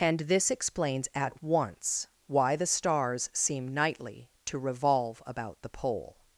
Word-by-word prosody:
And 165 -1 +3
this 185 - +4
explains 145 - -1
at 140 +2 -3
once 155 -7 0 0.2
why 140 0 +3
the 180 - -1
stars 145 -8 +1
seem 130 -3 +1
nightly 135 -4 -2
to 145 - -3
revolve 130 -3 +1
about - - -9
the - - -11
pole. - - -5
140 Hz, 140 wpm, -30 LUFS, 130-160 Hz, 0.2 s, this